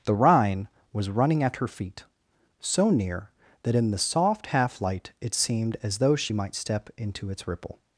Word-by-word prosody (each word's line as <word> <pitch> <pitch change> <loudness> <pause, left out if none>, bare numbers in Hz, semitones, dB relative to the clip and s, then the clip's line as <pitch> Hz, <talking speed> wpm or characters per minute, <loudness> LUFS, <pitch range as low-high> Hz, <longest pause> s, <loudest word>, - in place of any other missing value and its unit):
The 105 - +2
Rhine 100 -1 +5 0.3
was 100 -2 -3
running 135 +7 +3
at 130 -1 0
her 125 - -2
feet, 100 -3 -11 0.5
so 190 +4 +3
near, 95 - 0 0.3
that 120 -1 0
in 115 -3 +3
the 100 - -3
soft 200 - +2
half 125 -6 0
light 95 -1 -4
it 120 - -3
seemed 115 -1 +1
as 105 -1 -3
though 135 +3 +5
she 140 -6 -2
might 100 -2 -4
step 105 -1 -4
into 100 -3 -7
its 95 0 -9
ripple. 85 -1 -9
110 Hz, 190 wpm, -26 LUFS, 100-125 Hz, 0.5 s, Rhine